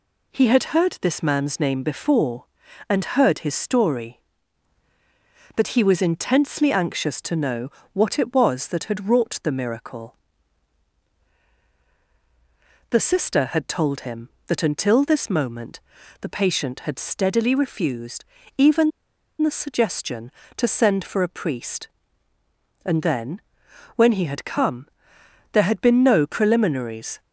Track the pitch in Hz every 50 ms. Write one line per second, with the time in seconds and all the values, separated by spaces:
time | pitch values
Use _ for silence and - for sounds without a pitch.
0 | _ _ _ _ _ _ _ - 269 220 240 262 - - - 320 349 370 - -
1 | - 180 - - - 151 143 139 139 143 - - 143 135 135 131 127 151 135 -
2 | - - 294 240 160 127 117 117 - _ _ _ _ - - - - _ 208 190
3 | 190 - - 262 277 208 156 - - 156 - - - - - 247 220 170 139 120
4 | 117 117 - _ _ _ _ _ _ _ _ _ _ _ _ _ _ _ _ _
5 | _ _ _ _ _ _ _ _ - _ _ - 214 - - 247 214 196 185 170
6 | 190 170 165 - - - 254 285 285 - - - 294 285 254 196 175 160 - -
7 | - 151 - - - - 175 160 147 135 123 117 120 139 _ - _ _ _ 190
8 | 214 202 - - 285 254 - 262 240 147 127 127 - - - 165 - - 208 196
9 | 190 196 240 247 226 _ - - - 160 135 131 127 120 117 113 _ - - 117
10 | 113 113 _ _ _ _ _ _ _ _ _ _ _ _ _ _ _ _ _ _
11 | _ _ _ _ _ _ _ _ _ _ _ _ _ _ _ _ _ _ _ _
12 | _ _ _ _ _ _ _ _ _ _ _ _ _ _ _ _ _ _ - 233
13 | - - 359 359 - - - 160 131 127 - 156 - - - - 160 143 139 -
14 | - 127 117 117 117 - _ _ _ - 175 - 170 151 147 - - 208 214 262
15 | 285 - 311 285 - - 190 160 139 120 117 117 117 - - - _ _ _ -
16 | - - - _ - 175 - - 202 185 - - - 127 131 - - 135 131 -
17 | - - - - 196 190 185 233 220 240 262 262 285 - - - 185 143 123 117
18 | 117 120 - - - _ _ _ - - _ - 269 302 294 - 311 311 - _
19 | _ _ _ _ _ _ _ - 302 311 - - - 285 - - 233 185 - -
20 | - - 127 113 113 123 _ - - - - - - 220 - - 233 208 196 196
21 | - - - 196 185 175 _ - - 175 135 117 - - - - - _ _ _
22 | _ _ _ _ _ _ _ _ _ _ _ _ _ _ _ _ _ 202 165 160
23 | 151 175 139 117 113 123 170 220 _ _ _ _ _ _ - - - - - -
24 | 226 240 220 190 180 139 143 143 - - - 294 269 185 123 120 143 _ _ _
25 | _ _ _ _ _ _ _ _ _ _ - 214 180 185 220 - - 240 240 247
26 | 254 269 226 165 147 - - - 220 208 226 233 220 175 139 131 123 113 113 110
27 | - - - - _ _